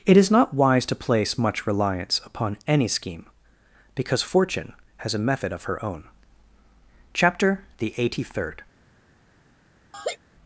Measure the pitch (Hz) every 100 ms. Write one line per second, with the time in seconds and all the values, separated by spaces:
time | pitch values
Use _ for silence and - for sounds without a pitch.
0 | - 190 196 220 - 139 135 127 - 113
1 | - 113 98 - 113 - - 101 101 92
2 | - - - - 110 104 - 151 110 -
3 | 90 85 - _ _ _ _ _ _ -
4 | - 127 - 185 185 - 104 - - -
5 | 110 107 117 135 92 90 - - 107 80
6 | - _ _ _ _ _ _ _ _ _
7 | _ - 180 180 196 196 - - 107 -
8 | 120 - 117 - 82 - - _ _ _
9 | _ _ _ _ _ _ _ _ _ 403
10 | 403 - _ _